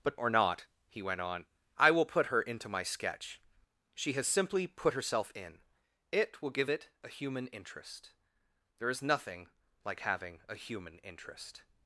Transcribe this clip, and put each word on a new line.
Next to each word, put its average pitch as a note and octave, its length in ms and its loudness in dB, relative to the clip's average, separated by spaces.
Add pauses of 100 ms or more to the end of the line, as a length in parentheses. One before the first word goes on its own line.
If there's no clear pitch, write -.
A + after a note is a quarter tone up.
"But - 140 -2
or A#2+ 140 0
not," G2+ 380 6 (200)
he G#2 140 -10
went F#2 200 -2
on, F2+ 240 -4 (320)
"I D#3 140 10
will E3 140 6
put - 220 2
her A#2 140 4
into A2+ 280 -6
my F#2 140 -2
sketch. - 560 -6 (560)
She C#3+ 180 -2
has C3 140 0
simply F#3+ 400 2
put - 260 0
herself A#2+ 420 -2
in. F2 260 -12 (500)
It - 300 2
will C#3+ 80 -2
give C3+ 220 2
it - 200 -2 (140)
a - 40 -12
human C3 400 -6
interest. - 680 -14 (640)
There A#2+ 120 0
is B2+ 120 -2
nothing A#2 480 -2 (340)
like G2 160 -4
having F2+ 480 -4
a G#2 80 -8
human F2+ 440 -10
interest." - 640 -14 (220)